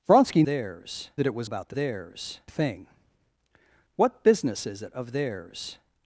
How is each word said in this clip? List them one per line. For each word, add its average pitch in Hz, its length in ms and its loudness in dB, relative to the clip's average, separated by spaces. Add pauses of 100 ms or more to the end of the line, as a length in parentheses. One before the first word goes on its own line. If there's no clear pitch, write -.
Vronsky 196 380 6
theirs 113 720 -6
that 143 120 -2
it 113 80 -2
was 113 140 -8
about 104 260 -8
the - 60 -12
theirs 107 720 -8
thing. 101 400 -4 (1080)
"What 247 280 0
business 147 440 2
is 101 160 -10
it 101 100 -12
of 120 200 -10
theirs!" 104 680 -8 (260)